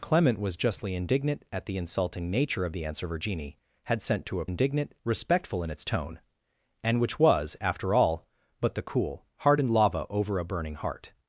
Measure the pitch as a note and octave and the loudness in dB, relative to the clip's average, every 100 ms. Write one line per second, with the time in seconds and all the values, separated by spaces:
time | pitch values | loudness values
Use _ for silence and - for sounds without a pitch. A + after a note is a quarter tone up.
0 | - D#3+ D#3 - G#2 F2 A#2+ - G#2 F2+ | 2 4 4 2 -2 0 0 0 -2 -2
1 | F2+ C3+ C#3+ D3 _ F#2+ - F#2+ F2 - | 0 0 0 -4 _ -8 -4 -4 0 0
2 | F2+ F2+ F2 G2+ C#3+ - F2+ D#2+ D#2 D#2 | 0 -2 -2 0 0 -2 -4 -4 -6 -6
3 | F2 E2 G#2+ F2 D2 - _ _ - A#2 | -6 -4 -4 -6 -8 -14 _ _ -4 0
4 | - G#2 - F#2 D#2+ F2+ C3+ C#3+ D3 _ | 2 0 -2 -4 -4 0 2 0 -4 _
5 | A#2 A2+ - F3+ - F#2+ E2 D2+ - G2 | 0 0 2 0 0 -4 -4 -4 -2 -2
6 | D2+ - _ _ _ _ _ _ A2+ A#2+ | -4 -12 _ _ _ _ _ _ -2 2
7 | A#2 - D#3 E2+ D2+ - F#2+ - F#2+ A2+ | 0 4 4 4 0 -2 -4 -2 0 2
8 | F#2+ D#2+ _ _ _ _ A#2 - - C3 | 2 0 _ _ _ _ -4 -4 -4 -2
9 | E2+ C#2 _ _ - C#3+ C3 A2 G#2 E2 | -2 -6 _ _ 2 4 4 4 4 2
10 | - G#2 G2+ F#2+ E2+ F2+ D#2+ D#2 F2 - | -2 -2 -2 -2 -2 -4 -4 -4 -6 -6
11 | - _ | -14 _